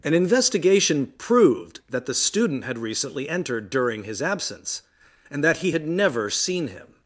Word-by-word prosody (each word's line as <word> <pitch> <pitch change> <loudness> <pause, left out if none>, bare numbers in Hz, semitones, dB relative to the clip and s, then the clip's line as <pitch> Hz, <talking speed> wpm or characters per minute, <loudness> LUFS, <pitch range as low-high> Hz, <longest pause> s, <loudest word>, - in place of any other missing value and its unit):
An 145 - -1
investigation 190 - +3
proved 345 +11 +3
that - - -6
the - - -4
student 195 - +2
had 125 -2 -7
recently 130 +5 -4
entered 125 - -4
during 120 -4 -2
his 110 -1 -7
absence, - - -4 0.5
and 145 0 -6
that 165 +1 +4
he 180 +1 -1
had 165 -2 -3
never 165 - 0
seen 175 - 0
him. 90 -5 -18
155 Hz, 160 wpm, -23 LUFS, 125-185 Hz, 0.5 s, that